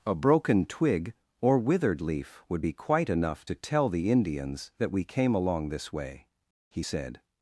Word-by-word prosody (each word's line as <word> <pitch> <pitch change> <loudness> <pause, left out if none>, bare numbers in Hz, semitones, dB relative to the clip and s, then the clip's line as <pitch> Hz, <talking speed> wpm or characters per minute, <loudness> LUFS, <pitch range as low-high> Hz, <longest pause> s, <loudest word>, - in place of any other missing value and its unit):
"A - - 0
broken 135 - +5
twig 85 +8 0 0.3
or 130 +3 +6
withered 145 - +2
leaf 80 -3 -5
would 85 -3 -3
be 80 -1 -1
quite 155 - +1
enough 85 -2 -1
to - - -5
tell 150 -2 +1
the 90 0 -1
Indians 75 - 0
that - - -1
we 95 -2 0
came 130 +6 +1
along 90 -5 0
this 75 -3 -7
way," 65 -3 -9 0.4
he - - -6
said. 65 0 -6
90 Hz, 180 wpm, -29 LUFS, 75-130 Hz, 0.4 s, or